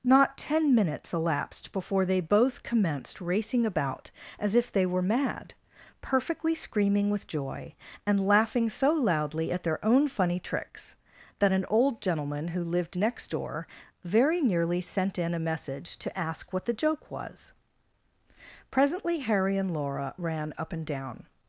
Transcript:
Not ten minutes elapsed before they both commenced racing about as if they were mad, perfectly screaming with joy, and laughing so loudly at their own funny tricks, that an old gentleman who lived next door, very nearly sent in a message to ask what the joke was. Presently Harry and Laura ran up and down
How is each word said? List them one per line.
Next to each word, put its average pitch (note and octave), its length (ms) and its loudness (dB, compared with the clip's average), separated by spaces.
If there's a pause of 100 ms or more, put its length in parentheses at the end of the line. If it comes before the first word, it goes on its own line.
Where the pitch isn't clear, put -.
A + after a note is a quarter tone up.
Not C4 320 6
ten D4+ 380 2
minutes F#3+ 400 2
elapsed E3 580 -2
before F#3+ 340 0
they F#3 160 2
both G#3+ 420 2
commenced F#3 580 -2
racing G#3+ 440 0
about D3+ 440 -2 (300)
as G3+ 160 0
if A#3+ 160 4
they F#3 140 2
were F3+ 180 0
mad, A3 500 -2 (480)
perfectly D#4+ 540 -2
screaming G3+ 560 0
with G#3 160 -4
joy, C#3 480 -6 (300)
and G3 220 2
laughing A3 400 4
so C4+ 240 2
loudly D#3+ 600 0
at F#3 120 -2
their D#3+ 220 -2
own C4 220 6
funny F3 320 0
tricks, - 560 -8 (420)
that G3 140 4
an F#3+ 180 2
old A#3 320 2
gentleman D3+ 480 -2
who F3 140 -2
lived E3+ 340 -2
next G#3 320 -2
door, C3+ 380 -4 (340)
very C4 380 2
nearly F3 400 2
sent F#3 380 -2
in E3+ 160 -2
a E3 60 -2
message D#3+ 580 -6
to - 200 -6
ask E3 360 -6
what F#3 100 -2
the A#3+ 100 -2
joke D#4 360 -2
was. - 420 -10 (1160)
Presently D#4+ 500 0
Harry G3 380 0
and F#3+ 160 -2
Laura C#3 440 -4
ran D#3+ 380 -4
up - 160 -8
and D#3+ 140 -6
down C3+ 400 -8 (220)